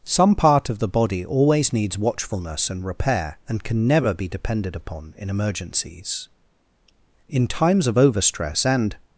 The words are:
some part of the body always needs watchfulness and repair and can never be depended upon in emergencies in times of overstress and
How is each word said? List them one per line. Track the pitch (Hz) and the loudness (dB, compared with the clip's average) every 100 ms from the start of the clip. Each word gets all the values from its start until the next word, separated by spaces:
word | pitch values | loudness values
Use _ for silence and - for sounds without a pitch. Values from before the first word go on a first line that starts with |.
some | - - 190 | -2 2 4
part | 202 160 143 - | 6 4 4 0
of | 107 | -4
the | 104 | 0
body | 117 113 92 | 2 0 -2
always | 92 135 143 151 143 | -2 2 4 4 2
needs | 117 104 104 | 0 -2 0
watchfulness | 107 - - 101 82 78 - | -2 -2 -6 -6 -6 -6 -6
and | 92 | -6
repair | 92 - 135 110 78 - - | -8 -4 -2 0 -4 -10 -8
and | 113 | -6
can | - 117 117 | -2 0 2
never | 151 120 | 2 2
be | 85 92 | -2 -6
depended | - - 110 95 | -4 -4 -2 -4
upon | 85 - 80 78 - | -8 -10 -12 -14 -12
in | 98 | -6
emergencies | 101 104 95 87 - - - - - - _ _ _ _ _ _ _ _ _ _ | -2 -2 -4 -6 -6 -8 -12 -10 -10 -10 _ _ _ _ _ _ _ _ _ _
in | 139 | -2
times | 120 - 165 196 | -2 2 2 4
of | 127 | 2
overstress | 110 139 104 - - 78 73 | 6 6 4 0 -2 -6 -2
and | 131 131 107 - _ | 0 2 0 -4 _